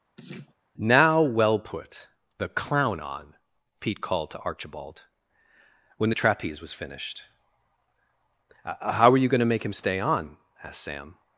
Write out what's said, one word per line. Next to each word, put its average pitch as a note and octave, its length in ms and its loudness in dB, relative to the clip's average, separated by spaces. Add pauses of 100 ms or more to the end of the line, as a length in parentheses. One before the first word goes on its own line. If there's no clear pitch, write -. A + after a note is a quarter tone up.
(800)
"Now D#3 440 6
well A2 360 4
put - 500 -12 (280)
the F#2+ 120 -4
Clown B2+ 520 0
on," C#2+ 360 -12 (440)
Pete G#2 220 -4
called E2 300 -2
to - 80 -12
Archibald, D2+ 680 -10 (880)
when A2 140 2
the A2+ 60 2
trapeze F#2 460 0
was D#2+ 120 -10
finished. - 500 -12 (1400)
"How A2+ 460 4
are C3 60 6
you C3 120 4
going A#2+ 160 2
to A#2 80 2
make A2 120 -2
him G#2 80 -4
stay F#2+ 280 -2
on?" G2 360 -2 (280)
asked - 180 -10
Sam. D2 340 -10 (220)